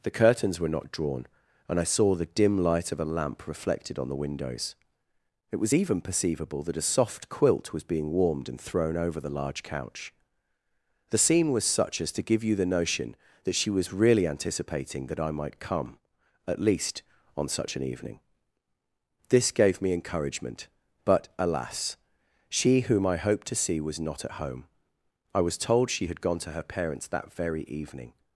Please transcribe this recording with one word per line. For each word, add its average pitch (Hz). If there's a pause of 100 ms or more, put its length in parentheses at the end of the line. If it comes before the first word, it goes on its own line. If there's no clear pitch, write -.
The -
curtains 113
were 85
not 80
drawn, 67 (400)
and 87
I 85
saw 98
the 85
dim 101
light 85
of -
a 80
lamp 78
reflected -
on 65
the 69
windows. 69 (760)
It 107
was 107
even 151
perceivable 78
that 80
a -
soft -
quilt -
was 78
being 78
warmed 80
and 64
thrown 82
over 85
the 71
large 69
couch. - (960)
The 110
scene 160
was 113
such -
as 80
to 101
give 113
you 110
the 92
notion 85 (280)
that 92
she -
was 95
really 104
anticipating 73
that 80
I 78
might 73
come 65 (480)
at -
least - (340)
on 73
such -
an 67
evening. 64 (1080)
This 123
gave 98
me 95
encouragement, 71 (360)
but - (100)
alas! 80 (520)
she 127
whom 98
I 87
hoped 101
to -
see 80
was 78
not 78
at -
home. 65 (680)
I 95
was 85
told 123
she -
had 85
gone 85
to 82
her 80
parents 82
that -
very 82
evening. 71 (220)